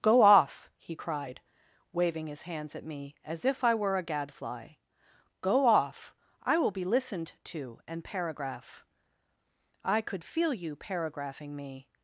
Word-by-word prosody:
"Go 225 +3 +8
off!" 200 -9 +8
he 165 - -9
cried, 145 -6 -5 0.5
waving 165 -3 0
his 150 +2 -10
hands 155 -3 -7
at - - -9
me 145 -2 -9
as 160 +5 -6
if 265 -1 +2
I 230 - +7
were 200 -3 +1
a - - 0
gadfly." 150 -4 -6 0.7
Go 255 +8 +4
off! 225 -3 +3 0.3
I 325 - +4
will 320 - +3
be 185 -1 -4
listened 205 -7 -1
to 135 -8 -8
and 165 0 -7
paragraph. 160 -8 -6 1.0
I 220 - +3
could 190 -5 -6
feel 325 -3 0
you 165 - -6
paragraphing 145 -5 -5
me. 135 -2 -10
165 Hz, 150 wpm, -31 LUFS, 145-205 Hz, 1.0 s, Go